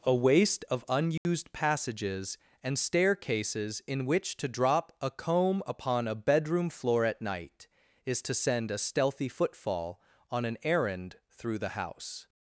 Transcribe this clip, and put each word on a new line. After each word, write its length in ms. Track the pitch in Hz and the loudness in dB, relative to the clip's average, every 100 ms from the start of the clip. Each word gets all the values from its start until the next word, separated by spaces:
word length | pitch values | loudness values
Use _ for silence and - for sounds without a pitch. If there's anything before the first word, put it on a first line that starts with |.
A 120 | - | 4
waste 500 | 127 127 151 208 - - | 4 6 6 6 0 -4
of 120 | 127 - | -4 0
unused 640 | 131 165 160 170 170 - | 0 0 0 0 -2 -4
passages 840 | - 151 151 - 107 101 95 98 - _ _ | -2 0 0 -2 -4 -4 -4 -6 -12 _ _
and 160 | 127 139 | -4 -4
staircases 1000 | - 170 190 196 - 110 107 110 107 107 | 0 4 4 2 0 -2 -2 -4 -4 -6
in 260 | - 135 131 | -6 -4 0
which 280 | 175 - - | 0 -2 -6
to 100 | 139 | -6
drop 460 | 117 127 156 - _ | 0 2 2 -2 _
a 120 | 135 | -6
comb 500 | - - 175 185 190 - | -4 0 2 2 0 -4
upon 400 | - 131 123 117 | -6 0 0 0
a 80 | |
bedroom 560 | 110 123 151 151 175 175 | -2 2 2 4 0 0
floor 340 | - 127 117 | -2 2 4
at 160 | 113 - | 2 0
night 460 | 107 92 85 _ - _ _ _ | -4 -4 -8 _ -20 _ _ _
is 200 | - 123 | -6 -4
to 100 | - | -2
send 380 | 123 143 120 113 | -2 0 0 -2
a 80 | 104 | -4
stealthy 500 | - - 135 - 135 | -2 0 0 0 -8
footfall 760 | - 175 - 110 90 85 90 _ _ _ | -2 -2 -2 -4 -4 -4 -10 _ _ _
on 140 | 123 | -4
an 120 | 120 117 | -4 -4
errand 540 | 151 170 110 92 90 - _ | 0 0 0 -2 -10 -14 _
through 300 | - 117 107 | -8 -4 -4
the 160 | 98 | -4
house. 540 | 101 87 - - - - _ | -6 -8 -10 -14 -14 -18 _